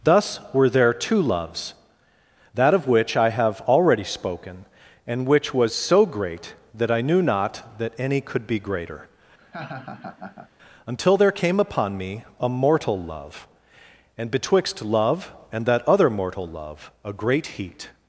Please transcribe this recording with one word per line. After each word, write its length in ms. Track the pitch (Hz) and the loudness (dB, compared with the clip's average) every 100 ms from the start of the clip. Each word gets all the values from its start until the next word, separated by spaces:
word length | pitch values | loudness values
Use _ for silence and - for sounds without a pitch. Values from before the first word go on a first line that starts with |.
Thus 360 | - 190 - - - | 6 4 2 -12 -4
were 180 | 135 131 | 2 4
there 240 | 131 120 | 6 4
two 280 | 117 - 220 | 2 0 0
loves, 540 | 147 90 82 - - - _ _ _ _ _ _ _ | 2 -2 -4 -12 -14 -18 _ _ _ _ _ _ _
that 180 | 117 135 | 2 4
of 140 | 185 131 | 4 4
which 280 | 113 110 | 2 4
I 140 | 127 113 | 2 2
have 320 | 110 113 101 | 2 0 0
already 420 | - 139 180 110 | 2 4 4 2
spoken 640 | 95 - 98 87 95 90 101 _ - _ | 0 -8 -8 -8 -12 -18 -20 _ -20 _
and 220 | - 120 131 | -8 -4 2
which 260 | 147 - | 2 2
was 220 | 127 113 | 0 0
so 300 | - - 185 | 0 2 4
great 480 | 214 110 92 85 - - _ | 4 0 -6 -8 -14 -20 _
that 180 | 110 113 | -4 0
I 100 | 117 | 0
knew 200 | 131 180 | 2 2
not 560 | 160 98 101 - 120 107 | 2 0 -2 -6 -18 -8
that 160 | 113 - | -8 -6
any 220 | 135 139 | -4 -4
could 260 | - 131 110 | -4 -8 -4
be 120 | 110 | -6
greater, 500 | 98 95 82 76 - _ _ _ _ 175 151 127 131 127 101 - 92 - - _ - - - | -4 -8 -8 -14 -20 _ _ _ _ -18 -14 -14 -16 -16 -18 -16 -20 -20 -20 _ -20 -18 -12
until 300 | 120 180 190 | 0 2 4
there 140 | 202 | 4
came 280 | 196 170 196 | 2 0 0
upon 380 | 202 - 101 98 | 0 -2 -4 -4
me 280 | 95 107 - _ | -8 -10 -14 _
a 80 | 127 | -4
mortal 500 | 127 143 156 - 98 | 0 2 2 0 -4
love, 480 | 85 78 73 - - _ _ _ - _ _ - | -6 -12 -14 -20 -20 _ _ _ -20 _ _ -12
and 120 | 117 | -4
betwixt 520 | 123 - 190 185 - | -4 2 2 2 -8
love 500 | 107 107 110 170 - - - | 0 2 2 0 -6 -20 -10
and 140 | 110 | -4
that 220 | 113 120 - | 0 2 4
other 220 | 196 151 | 4 4
mortal 360 | 104 92 95 87 | 2 -4 -6 -10
love 440 | 82 76 76 - _ | -10 -12 -14 -20 _
a 100 | 104 | -12
great 340 | 101 107 143 - | -6 -2 -2 -4
heat. 420 | - 92 - - _ | -10 -12 -12 -20 _